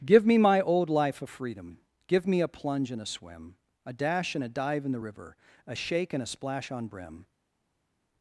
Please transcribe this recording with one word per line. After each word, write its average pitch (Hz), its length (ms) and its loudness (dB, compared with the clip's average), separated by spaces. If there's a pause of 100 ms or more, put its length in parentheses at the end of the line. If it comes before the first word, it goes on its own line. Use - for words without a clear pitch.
"Give 202 220 8
me 233 120 6
my 196 240 6
old 175 280 2
life 147 320 2
of 135 80 -10
freedom, 98 520 -12 (280)
Give 180 180 2
me 185 160 2
a 160 60 0
plunge 139 440 -4
and 120 100 -8
a 104 40 -12
swim, 85 500 -14 (300)
A 127 80 -12
dash 165 400 -4
and 143 100 -4
a 117 60 -6
dive 139 360 -4
in 139 60 -2
the 123 80 -4
river, 107 400 -12 (300)
A 127 80 -10
shake 175 400 -4
and 143 80 -2
a 117 60 -8
splash 135 440 -8
on 120 160 -8
brim." 85 380 -14 (960)